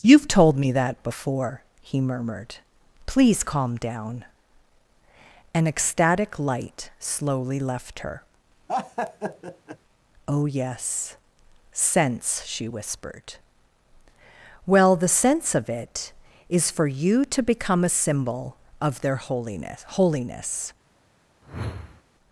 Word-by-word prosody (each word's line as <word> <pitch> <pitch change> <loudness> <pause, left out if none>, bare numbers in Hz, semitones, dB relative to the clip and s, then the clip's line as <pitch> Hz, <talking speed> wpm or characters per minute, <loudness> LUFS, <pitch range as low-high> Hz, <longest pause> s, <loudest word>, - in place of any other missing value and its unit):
"You've 290 +5 +10
told 160 -7 +7
me 140 -2 +1
that 130 -1 -1
before," 130 +1 -5 0.2
he 135 - -4
murmured. 125 -4 -5 0.5
"Please 255 -8 +5
calm 130 -5 -2
down." 115 -1 -8 1.3
An 165 -1 +3
ecstatic 175 +5 +2
light 135 -4 -5
slowly 135 -2 -3
left 125 -2 -7
her. - - -10 2.0
"Oh 145 0 0
yes. 130 -5 -4 0.6
Sense," - - +2
she 115 - -6
whispered. 110 -2 -10 1.3
"Well, 190 0 +8
the 180 0 +1
sense 280 - +4
of 120 -6 -1
it 115 -1 -7 0.4
is 175 -2 +3
for 165 -3 0
you 180 - +2
to 275 - 0
become 205 -7 +1
a 175 - +3
symbol 130 -5 0 0.2
of 150 -4 -2
their 135 -1 -1
holiness 120 -4 -8
holiness. 155 -11 -1
140 Hz, 100 wpm, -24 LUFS, 125-175 Hz, 2.0 s, You've